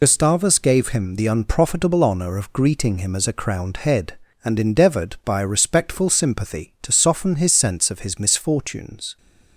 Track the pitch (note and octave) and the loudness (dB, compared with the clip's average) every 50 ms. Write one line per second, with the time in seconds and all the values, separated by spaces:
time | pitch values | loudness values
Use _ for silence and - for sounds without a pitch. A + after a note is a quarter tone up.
0 | D3 C3 - - D#3 D3+ E3+ F3 G3+ G3 - - - C#3 C3 C3 A#2 - - A2+ | 4 2 2 2 2 2 2 2 2 0 0 2 4 4 4 4 2 0 -2 -2
1 | G2 F#2 F#2 G2 A2 A2 A2 A2+ G#2+ - - - E3 - - E3+ F#3 F3 F3 F3 | -2 -2 -2 -2 0 0 2 0 0 0 2 2 2 2 2 -2 0 0 2 4
2 | D#3 A#2 F#2+ F2+ F2+ F2 F2+ G2 G2+ - _ - C3 D3 D3+ - - A#2 G2 F2+ | 2 2 2 0 -4 -4 -4 -6 -6 -6 _ 0 2 2 2 2 0 -2 0 -2
3 | G2 F#2+ F#2 F#2+ - - G2+ - - A#2 G2 F#2 F2+ F#2+ F#2 - - D3+ C#3 A2 | -2 -4 -2 -2 -2 -4 -4 -4 -4 -4 -2 -2 -4 -6 -8 -4 0 0 0 0
4 | E2 - - - - _ _ _ - A#2 A2 G#2+ A2 A2 G#2+ A2 F3 F#3+ D3 G2+ | 0 -6 -12 -18 -20 _ _ _ -4 -2 0 0 0 2 4 6 4 4 4 0
5 | E2+ G2+ - - _ - G2+ G2 G2+ G2 G#2 - - - - E3 E3+ - - - | -4 -6 -8 -8 _ -2 0 0 0 0 0 0 0 2 2 0 0 0 -4 -2
6 | F#3+ F3+ - - E3+ C#3 A2 - G#2 - - D2+ - _ _ _ - - - - | 0 0 2 2 2 0 0 -2 -6 -8 -8 -10 -10 _ _ _ -6 0 0 4
7 | - E3 D#3+ - - F#3+ F3 C#3+ F3 F3 - - - G#2 F2+ E2+ - - F#2+ - | 4 4 2 2 0 -2 0 0 2 2 2 2 2 0 0 -2 -2 -4 -4 -6
8 | - G2+ - - G#2 G2+ - - - D#3+ D3+ C#3+ - - - - - - - G#2 | -8 -10 -6 -2 0 0 0 0 0 0 -2 0 -2 -6 -10 -10 -12 -14 -16 -14
9 | - - - _ _ _ _ _ _ _ _ | -14 -14 -14 _ _ _ _ _ _ _ _